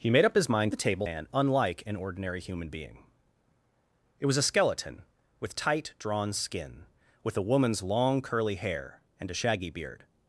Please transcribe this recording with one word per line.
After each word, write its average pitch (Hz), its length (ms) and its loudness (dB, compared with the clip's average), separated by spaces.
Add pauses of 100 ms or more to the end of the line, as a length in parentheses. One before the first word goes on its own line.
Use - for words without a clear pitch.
He 117 80 2
made 135 160 8
up 220 80 4
his 196 160 4
mind 107 240 4
the 101 80 0
table 98 320 0
man, 80 300 -6
unlike 131 520 2
an 104 120 -6
ordinary 92 420 -6
human 85 300 -8
being. 71 340 -12 (1160)
It 143 40 -2
was 139 120 4
a 143 100 2
skeleton, 110 540 0 (400)
with 110 120 -6
tight 156 460 -2
drawn 104 320 -2
skin, 73 540 -8 (400)
with 113 100 -2
a 104 60 2
woman's 113 420 2
long 127 380 2
curly 110 340 -2
hair, 87 460 -6 (180)
and 92 100 -8
a 87 100 -6
shaggy 98 340 -2
beard. 73 340 -10 (240)